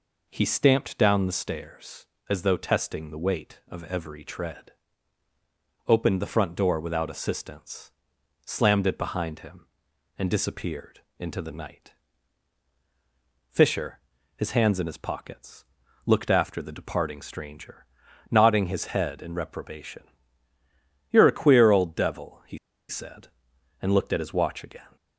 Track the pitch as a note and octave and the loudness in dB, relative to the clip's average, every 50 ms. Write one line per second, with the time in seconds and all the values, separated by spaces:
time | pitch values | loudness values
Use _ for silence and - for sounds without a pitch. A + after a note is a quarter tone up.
0 | _ _ _ _ _ _ - - - - - - - C#3 C3 C3+ - - - - | _ _ _ _ _ _ -4 -4 -2 -2 -2 2 4 4 4 4 0 -8 0 2
1 | A2+ G2+ G2+ G2 F#2+ F#2 - - - - E2 D#2 D2 D#2 - - - - - - | 4 4 4 4 0 -2 -2 -6 -6 -6 -8 -8 -10 -14 -18 -20 -20 -20 -20 -20
2 | - _ _ _ _ - G2+ F2+ E2+ G2 F#2 F2 - - A#2 G2+ - - - D#2+ | -20 _ _ _ _ -4 -4 0 0 0 0 0 0 0 0 0 0 -6 -8 -10
3 | D#2+ D2+ D#2 D#2+ E2 F#2+ F#2 D#2 D2+ _ - _ _ _ F#2+ F2 E2 E2 F#2 F2+ | -10 -10 -10 -4 -2 -2 -2 -2 -6 _ -20 _ _ _ -14 -14 -8 -6 -8 -8
4 | D#2 D#2+ D2+ D2+ D2 - - - F2 E2 D#2 - _ - _ _ _ _ _ _ | -8 -10 -16 -14 -16 -14 -8 -8 -8 -8 -8 -12 _ -20 _ _ _ _ _ _
5 | _ _ _ _ _ _ _ _ _ _ _ _ _ _ _ _ _ - A#2 A2+ | _ _ _ _ _ _ _ _ _ _ _ _ _ _ _ _ _ 2 2 4
6 | - A2+ G2 F#2 G2+ - - A#2 G2+ F2 E2 - G2 F#2 E2+ D#2+ D#2+ E2+ E2 E2 | 4 0 0 0 -4 -2 0 0 0 0 -2 0 0 0 0 0 -4 -4 -2 -2
7 | D#2+ D#2 D#2+ - - - F#2 - - - D2+ D2+ _ - - - - - _ _ | -4 -4 -8 -6 -6 -6 -6 -6 -8 -14 -16 -18 _ -18 -18 -18 -18 -20 _ _
8 | _ _ _ _ _ _ _ _ _ - - - A#2+ G#2+ G#2+ G2+ F#2+ G2 E2+ - | _ _ _ _ _ _ _ _ _ -16 -4 2 4 4 4 4 2 0 -2 -2
9 | - - - F#2+ E2 D#2+ D#2 D2 - D2 F2 F#2 _ _ _ _ _ _ _ _ | -8 -6 -4 -4 -4 -4 -6 -10 -14 -18 -18 -20 _ _ _ _ _ _ _ _
10 | _ _ _ - G2 F2+ G2 G2 - - - - - F2 D#2 C#2+ - - _ - | _ _ _ -4 -2 0 0 -2 -2 -4 -8 -6 -8 -6 -6 -8 -10 -16 _ -20
11 | _ _ _ _ F2 E2+ E2 G2 D#2+ D#2 D2 D#2 D2+ D2+ - _ _ - _ _ | _ _ _ _ -10 -8 -6 -8 -8 -8 -10 -10 -12 -12 -14 _ _ -20 _ _
12 | _ _ _ _ _ _ _ _ _ _ _ _ _ _ _ _ _ _ _ _ | _ _ _ _ _ _ _ _ _ _ _ _ _ _ _ _ _ _ _ _
13 | _ _ _ _ _ _ _ _ _ _ _ - D#3 - - - D2+ C#2+ - _ | _ _ _ _ _ _ _ _ _ _ _ 4 4 4 4 -6 -6 -8 -10 _
14 | _ _ _ _ _ _ _ _ G#2+ - - A#2+ A2+ A2 G2 F#2 F2 D#2+ D2+ - | _ _ _ _ _ _ _ _ -6 -2 0 2 4 4 2 2 -2 -6 -6 -8
15 | - - D2+ - _ - - _ - - - - _ _ _ _ _ _ _ _ | -8 -8 -8 -8 _ -18 -18 _ -20 -20 -20 -20 _ _ _ _ _ _ _ _
16 | _ A2 A2 G#2+ - - G2 F#2 D#2+ - - E2+ D2 D#2+ D#2 - - - - F2+ | _ 0 0 2 2 2 2 2 2 0 -6 -10 -10 -10 -12 -14 -14 -4 -2 -2
17 | E2+ D2+ D2 C#2+ - - - F2 D#2 D2 D2 D2+ - - - - _ _ _ _ | -2 -2 -6 -12 -14 -12 -12 -12 -12 -12 -14 -16 -18 -20 -20 -20 _ _ _ _
18 | _ - - _ _ _ A#2 A2 G#2+ A2+ G#2+ G#2 G2 F2 F#2 E2+ - - - G2+ | _ -20 -20 _ _ _ 4 6 6 6 6 4 0 0 -4 -6 -6 -4 -2 -2
19 | F2 D2 C#2+ - - E2+ E2+ E2+ D#2+ - - D#2+ D2+ - D#2+ D#2 - - - - | -2 -2 -4 -10 -12 -8 -6 -6 -6 -6 -8 -12 -12 -12 -14 -14 -14 -16 -18 -18
20 | _ _ _ _ _ _ _ _ _ _ _ _ _ _ _ _ _ _ _ _ | _ _ _ _ _ _ _ _ _ _ _ _ _ _ _ _ _ _ _ _
21 | _ _ - A3+ F#3 C#3 - - - D3+ C3+ B2 A#2 G#2+ G#2 F#2+ F#2 E2 D#2+ - | _ _ 6 8 8 8 6 4 6 8 8 10 10 8 8 6 4 0 0 -2
22 | F#2+ E2 D#2+ - C#2+ - - - _ _ G2+ - _ _ _ _ _ - - - | -2 -2 -2 -6 -14 -14 -16 -20 _ _ -14 -14 _ _ _ _ _ -14 -12 -12
23 | - - - - - - _ _ _ _ _ _ _ _ _ _ - F#2+ G2+ F#2+ | -12 -14 -16 -18 -20 -20 _ _ _ _ _ _ _ _ _ _ -2 2 2 2
24 | - - F#2+ D#2+ D#2+ D2 - F2+ E2+ D#2 - - - - - - - - _ _ | 2 2 -2 -2 -2 -2 0 0 0 0 -2 -10 -16 -16 -18 -20 -20 -20 _ _
25 | _ _ _ | _ _ _